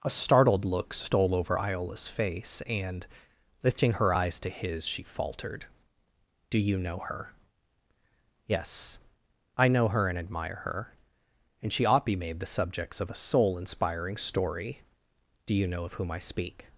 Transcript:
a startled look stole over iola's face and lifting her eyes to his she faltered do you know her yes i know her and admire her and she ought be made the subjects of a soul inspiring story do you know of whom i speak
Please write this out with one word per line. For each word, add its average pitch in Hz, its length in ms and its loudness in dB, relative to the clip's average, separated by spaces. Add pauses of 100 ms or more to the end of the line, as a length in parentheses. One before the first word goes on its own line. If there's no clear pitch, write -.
a - 60 0
startled 120 560 6
look 92 280 -2
stole 95 420 2
over 90 240 0
iola's 90 500 -4
face 95 600 -2
and 92 380 -4 (580)
lifting 127 300 4
her 98 200 2
eyes 90 300 2
to 92 100 -4
his 82 360 -4
she - 200 -4
faltered - 640 -8 (840)
do 113 80 2
you 101 200 2
know 87 200 -4
her - 360 -10 (1120)
yes - 500 -2 (580)
i 127 120 6
know 123 200 4
her 101 200 2
and 87 100 -2
admire 85 460 -6
her - 300 -8 (680)
and 110 100 -4
she 120 140 2
ought 117 180 4
be 104 120 0
made 85 240 -6
the 92 60 -4
subjects 87 540 -2
of 95 100 -4
a - 40 -10
soul 104 420 2
inspiring 87 600 -4
story 92 680 -4 (640)
do 107 80 0
you 98 140 2
know 87 160 -2
of 85 100 -10
whom 90 160 -4
i 82 80 -4
speak - 500 -6 (100)